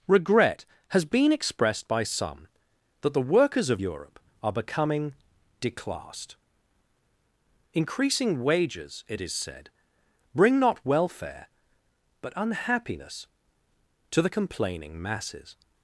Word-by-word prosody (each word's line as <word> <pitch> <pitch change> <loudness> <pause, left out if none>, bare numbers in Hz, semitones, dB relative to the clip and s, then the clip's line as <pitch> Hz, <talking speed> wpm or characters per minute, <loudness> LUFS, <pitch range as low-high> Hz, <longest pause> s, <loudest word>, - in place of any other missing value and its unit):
Regret 200 +3 +5 0.2
has 190 -3 +3
been 265 - +5
expressed 110 - 0
by 115 0 0
some - - -4 0.5
that 145 - 0
the 140 - +2
workers 250 - +4
of 115 -6 0
Europe 95 -2 -8 0.2
are - - -1
becoming 150 -1 -2 0.5
"declassed." - - -8 1.4
Increasing 220 - +1
wages, 150 - 0
it - - -7
is - - -6
said, - - -6 0.7
bring 260 +5 +7
not 240 - +3
welfare, 160 +6 -1 0.7
but - - -9
unhappiness, 230 +3 -3 0.8
to 160 - +4
the 190 - +1
complaining 90 - -4
masses. 110 +4 -7
165 Hz, 105 wpm, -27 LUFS, -, 1.4 s, bring